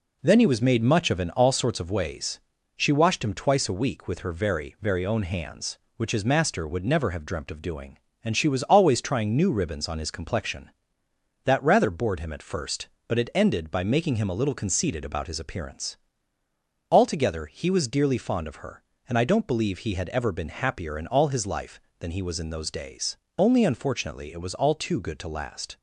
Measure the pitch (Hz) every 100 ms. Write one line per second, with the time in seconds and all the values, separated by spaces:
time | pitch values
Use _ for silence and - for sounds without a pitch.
0 | _ _ 135 226 214 117 127 120 117 165
1 | - 92 85 - 127 131 127 - 87 101
2 | 78 69 - - _ _ _ - - 143
3 | 170 - 110 92 - 135 - 95 127 -
4 | - 87 92 82 104 82 69 _ 101 90
5 | 90 113 85 92 71 57 - - _ _
6 | 113 113 104 151 156 - 78 90 95 160
7 | 117 85 76 85 69 80 90 76 69 -
8 | _ _ 113 110 156 131 131 196 180 120
9 | - 127 107 120 190 113 82 73 73 80
10 | 78 - 82 117 - - 67 _ _ _
11 | _ _ _ _ - 131 139 214 151 82
12 | 117 90 82 73 - 85 69 - - _
13 | _ 117 120 175 208 98 80 92 92 143
14 | 165 110 104 90 143 127 101 - 170 80
15 | 71 73 71 78 - 101 69 - - -
16 | _ _ _ _ _ _ _ _ _ 180
17 | 233 170 113 80 76 - 175 185 127 139
18 | 143 123 - 98 78 - - - _ _
19 | - 117 123 220 - 120 107 90 113 90
20 | 87 127 117 87 78 - 131 - 80 76
21 | 80 135 151 131 98 78 65 - _ _
22 | 87 90 90 82 80 80 78 80 67 -
23 | - - _ - 208 254 202 120 143 120
24 | - 64 73 85 92 - 139 151 - 156
25 | 85 76 85 78 69 - - -